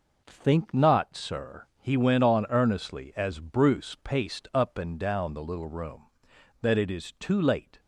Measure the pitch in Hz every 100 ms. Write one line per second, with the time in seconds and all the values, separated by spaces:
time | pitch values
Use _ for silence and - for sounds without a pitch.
0 | _ _ - - 139 160 - 131 156 123
1 | - - - 71 67 71 - _ - 135
2 | 123 127 123 113 101 120 123 95 - 71
3 | 65 - 98 78 80 117 143 101 - -
4 | - 139 98 - - 135 120 - 85 82
5 | 95 101 87 76 78 87 80 80 80 -
6 | _ _ _ - _ _ 117 110 98 90
7 | - _ - 196 147 92 _ _